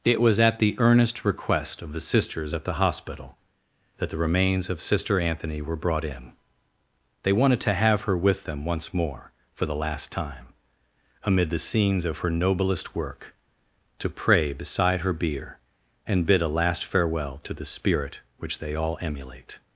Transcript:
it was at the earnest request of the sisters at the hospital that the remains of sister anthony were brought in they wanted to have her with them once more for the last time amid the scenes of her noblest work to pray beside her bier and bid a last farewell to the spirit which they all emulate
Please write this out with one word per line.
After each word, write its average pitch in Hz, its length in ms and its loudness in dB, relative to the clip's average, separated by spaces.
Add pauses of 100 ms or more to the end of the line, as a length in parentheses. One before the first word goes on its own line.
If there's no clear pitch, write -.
it 120 180 2
was 110 180 4
at 113 180 6
the 104 220 2
earnest 120 440 4
request 92 600 -2
of 78 100 -10
the 78 80 -4
sisters 80 540 0
at 78 100 -4
the 82 120 -4
hospital 73 640 -2 (600)
that 85 140 -4
the 87 60 -6
remains 92 520 2
of 90 120 -4
sister 98 380 0
anthony 80 420 -2
were 78 140 -4
brought 78 300 0
in 65 260 -8 (920)
they 98 100 2
wanted 123 280 4
to 107 120 2
have 107 300 2
her 92 140 0
with 92 280 2
them 73 200 -6
once 85 280 -2
more 80 400 -2 (220)
for 92 100 0
the 76 100 -2
last 76 360 -4
time 65 380 -6 (720)
amid 92 260 2
the 82 80 -2
scenes 98 480 0
of 80 140 -2
her 87 100 -2
noblest 92 680 0
work 73 400 -8 (600)
to - 100 -6
pray 80 460 2
beside 90 480 0
her 90 120 0
bier 80 440 -4 (480)
and 92 220 0
bid 92 160 4
a 82 40 0
last 82 380 0
farewell 80 580 -2
to - 120 -8
the 76 100 -10
spirit 76 540 -2 (180)
which - 220 -8
they 76 160 -6
all 80 260 -2
emulate 67 560 -8 (200)